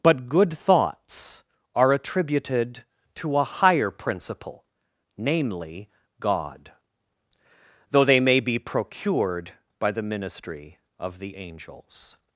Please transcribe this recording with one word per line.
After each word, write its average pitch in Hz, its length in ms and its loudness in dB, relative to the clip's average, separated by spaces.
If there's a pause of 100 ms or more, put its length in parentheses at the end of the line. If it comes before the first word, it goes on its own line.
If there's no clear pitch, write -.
But 131 260 4
good 165 280 2
thoughts - 840 0 (320)
are 131 180 6
attributed 139 880 -2 (320)
to 147 220 -2
a 143 60 2
higher 143 480 2
principle, - 760 -8 (520)
namely, 104 720 -4 (300)
God, 78 520 -2 (1200)
though 139 140 6
they 131 140 8
may 131 200 6
be 117 180 -2
procured 107 920 -2 (280)
by 104 120 0
the 107 100 -4
ministry 92 760 -8 (180)
of 90 220 -8
the 95 160 -10
angels. - 840 -16 (180)